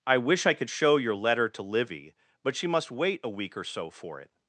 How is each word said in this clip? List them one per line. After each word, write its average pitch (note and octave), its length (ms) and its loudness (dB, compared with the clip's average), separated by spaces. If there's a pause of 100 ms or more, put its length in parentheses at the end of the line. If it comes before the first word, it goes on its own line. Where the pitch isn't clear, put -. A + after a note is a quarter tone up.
I C3 120 4
wish D3+ 300 2
I D#3+ 80 4
could C3 160 -6
show D3+ 260 4
your A#2 180 0
letter A2+ 360 2
to - 120 -12
Livy F#2+ 520 -4 (280)
but C3+ 140 -2
she - 100 -4
must E3 240 0
wait E3+ 320 -4
a B2+ 60 -6
week G2+ 260 -6
or F#2+ 100 -8
so E2+ 260 -8
for D#2+ 280 -14
it. C#2 120 -18 (180)